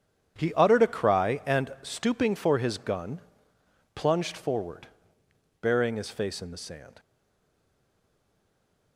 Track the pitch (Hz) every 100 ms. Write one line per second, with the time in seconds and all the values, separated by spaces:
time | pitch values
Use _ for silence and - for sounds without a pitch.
0 | _ _ _ - 160 - 185 233 220 -
1 | 113 95 98 139 - 135 131 - - -
2 | 233 240 233 196 170 139 123 101 - 95
3 | 87 165 - _ _ _ _ _ _ -
4 | 151 165 170 - - 123 87 - - _
5 | _ _ _ _ _ _ 117 120 120 110
6 | 98 - 101 - 90 87 - 80 - -
7 | _ _ _ _ _ _ _ _ _ _
8 | _ _ _ _ _ _ _ _ _